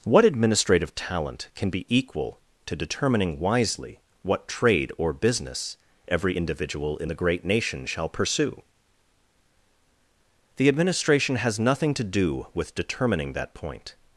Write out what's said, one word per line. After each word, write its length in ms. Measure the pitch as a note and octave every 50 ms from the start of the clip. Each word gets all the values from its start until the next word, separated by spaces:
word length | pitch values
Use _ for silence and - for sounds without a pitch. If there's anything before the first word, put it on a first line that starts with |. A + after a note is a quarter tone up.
| _
What 220 | A2+ A#2+ G3 A#3
administrative 680 | A3 D3 A2+ A#2 A2 G#2+ - - - F#2+ E2+ D#2+ D2+ _
talent 540 | - - - F#2 F2 D2+ C#2 B1 - - - _
can 140 | - A2 F#2+
be 160 | E2+ F#2 -
equal 520 | _ A#2+ B2+ C3 - - D2+ C2+ A1 - _ _ _ _ _ _
to 100 | - A2+
determining 640 | D2+ E2 - - - C#3+ C3+ B2 G#2 F#2+ F2 D2+ C#2
wisely 600 | E2 F#2+ A2+ B2 A#2 F#2+ - - B1+ A#1+ - _ _ _ _ _ -
what 240 | F#2 - - -
trade 440 | - - - B2 A#2+ G#2 D#2 C2+ - -
or 160 | - E2 E2 C#2+
business 640 | C2+ - A2+ B2+ - C#2+ C2 - - - - - _ _ _ _ _ _
every 260 | - F2 E2+ F2+ F#2 -
individual 640 | F2 E2+ D#2 D2+ - D#2 C#2+ - D2 D2 D2+ D2+
in 120 | - E2
the 80 | - D#2+
great 280 | - F2+ F2 F2 F2+ -
nation 420 | F2 G2+ A#2 - - - C2+ C2
shall 220 | - - - E2
pursue?" 560 | D#2+ - - G2+ - - - D3+ B2+ - - _ _ _ _ _ _ _ _ _ _ _ _ _ _ _ _ _ _ _ _ _ _ _ _ _ _ _ _ _ _ _ _ _ _ _ _ _ _ _
"The 100 | - C3
administration 720 | C#3+ C3+ D3 F3 F#3 E3+ - - - D3 C#3+ - - C3
has 220 | A2+ A2+ A#2+ G#2 G#2+
nothing 340 | A2 B2 C#3 - E3 D3+ C#3
to 80 | - A#2
do 440 | F#2+ F2+ G2+ F#2 D#2+ C2+ C2 - - _
with 220 | F2 D#2 - _
determining 580 | - E2+ - - - C3 A#2+ G2 D#2+ C#2+ C#2 C2
that 200 | C2+ C2 - _
point." 420 | - - D2+ B1+ - _ - - _ _ _ _